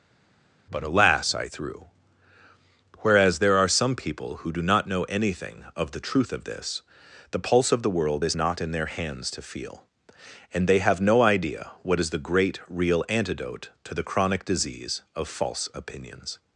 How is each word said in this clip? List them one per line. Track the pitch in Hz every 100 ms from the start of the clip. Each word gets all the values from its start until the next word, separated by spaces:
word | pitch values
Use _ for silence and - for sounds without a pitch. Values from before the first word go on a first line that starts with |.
| _ _ _ _ _ _ _
But | 76
alas | 76 90 101 73 -
I | 57
threw | 64 - 73 - - _ _ _ _ _ - _ _ _ _ - 110
Whereas | 104 95 82
there | 101 95
are | 95
some | - 123
people | 123 78 73 62 73
who | 82
do | 82
not | 85 101 92
know | 92
anything | 82 101 110 87 - 57 69 -
of | 80
the | 78
truth | - 139 120
of | 67
this, | - - - - _ - - - -
the | 92
pulse | - 123 123
of | 127
the | 110
world | 87 76 73
is | 80
not | 80 82 85
in | 82
their | 80 78
hands | - 80 67 62
to | -
feel, | 71 69 62 - _ _ _ _ - - -
and | 90 90
they | 95
have | 101 90
no | 98 117
idea | 113 101 82 - - -
what | 90 87
is | 82
the | 82
great | 71 92 95 - -
real | 87 87 85 -
antidote | 113 92 78 62 60 - _ -
to | 80
the |
chronic | 80 - 95 95
disease | - 85 76 62 60 - _ -
of | 78
false | - 64 60 -
opinions. | 73 - 73 64 - - - _